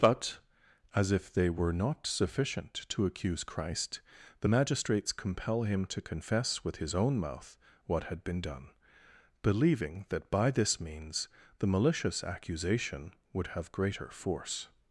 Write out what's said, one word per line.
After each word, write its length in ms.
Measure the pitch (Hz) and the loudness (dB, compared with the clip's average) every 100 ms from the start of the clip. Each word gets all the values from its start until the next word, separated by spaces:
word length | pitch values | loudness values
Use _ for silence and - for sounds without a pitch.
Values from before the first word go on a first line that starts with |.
But 380 | 113 123 - - _ _ _ _ _ | 6 4 -4 -10 _ _ _ _ _
as 160 | - 98 | 0 4
if 200 | 98 - | 2 2
they 180 | - 90 | 2 2
were 220 | 85 85 | 4 0
not 360 | 85 113 160 - | 2 0 -2 -4
sufficient 680 | - 95 - 135 - - - - | 0 0 2 -2 -4 -8 -14 -6
to 160 | - | 0
accuse 380 | 95 - 95 82 | 0 0 -4 -2
Christ, 580 | - - 80 117 - - _ - - _ | -4 -6 -4 -4 -6 -8 _ -20 -20 _
the 100 | 104 | 2
magistrates 640 | 120 139 139 - 104 - | 4 2 0 2 0 0
compel 520 | - 101 90 - 113 | -4 -6 -4 -2 -2
him 220 | 107 98 92 | 0 0 -2
to 140 | - | -6
confess 640 | - 80 - 113 123 - | -6 -8 0 0 0 -4
with 140 | 85 - | -6 -4
his 180 | 76 | -2
own 240 | 90 120 131 | 2 2 2
mouth 380 | 76 67 - - _ _ - | -2 -8 -14 -20 _ _ -2
what 180 | 82 | -2
had 180 | - 85 | -2 -8
been 160 | - 90 | -4 -4
done, 360 | 87 65 69 _ _ - - - _ _ | -4 -8 -14 _ _ -20 -20 -20 _ _
believing 640 | 110 101 160 135 76 90 98 | 2 4 4 4 -2 -6 -4
that 200 | 82 - | -6 0
by 220 | 98 123 | 2 4
this 280 | 131 107 - | 4 2 0
means 500 | 80 78 78 - - - - _ | -6 -10 -8 -8 -8 -14 -20 _
the 80 | 101 | 2
malicious 560 | 95 135 160 95 - | 4 4 2 -2 -2
accusation 920 | 85 87 - 80 87 120 - 71 80 - _ | -6 -8 -6 -4 0 0 -2 -8 -10 -16 _
would 160 | 95 87 | -6 -4
have 220 | - 82 | -6 -6
greater 400 | - 95 - - | -2 -2 -2 -12
force. 580 | - 98 80 - - - _ _ | -8 -4 -4 -4 -10 -10 _ _